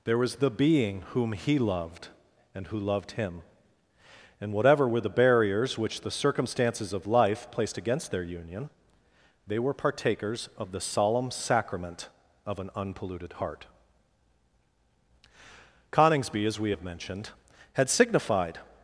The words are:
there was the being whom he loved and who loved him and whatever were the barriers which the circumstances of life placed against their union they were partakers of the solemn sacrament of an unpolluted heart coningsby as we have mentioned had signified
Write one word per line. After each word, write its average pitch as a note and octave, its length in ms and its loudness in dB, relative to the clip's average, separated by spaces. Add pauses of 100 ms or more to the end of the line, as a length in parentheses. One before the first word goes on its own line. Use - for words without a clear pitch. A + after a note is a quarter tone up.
there A#2 140 2
was A#2+ 200 0
the C#3 140 2
being A#2 560 2
whom A#2 260 -2
he C#3+ 260 0
loved F2+ 480 -2 (480)
and F#2+ 120 -10
who G#2+ 120 -6
loved G2+ 320 -2
him F2 320 -6 (960)
and G#2 120 -8
whatever B2+ 380 6
were A#2 120 0
the G#2 80 -2
barriers A2+ 680 4
which A2 240 -4
the - 80 -8
circumstances A#2+ 840 0
of F#2+ 140 -6
life G#2+ 460 2
placed - 260 -2
against A2+ 320 -4
their F#2 140 -4
union F2 480 -10 (720)
they G#2 140 -2
were C3+ 160 0
partakers A#2 840 -2
of G2 140 -8
the F#2 100 -6
solemn A#2 480 2
sacrament F2+ 800 -4 (380)
of G2 120 -6
an F#2+ 160 -10
unpolluted F#2+ 580 -8
heart - 340 -8 (2250)
coningsby C#3+ 540 4
as G#2+ 140 0
we G#2+ 120 0
have F2+ 140 -2
mentioned F#2 460 -10 (440)
had C3+ 160 2
signified A2+ 680 2 (240)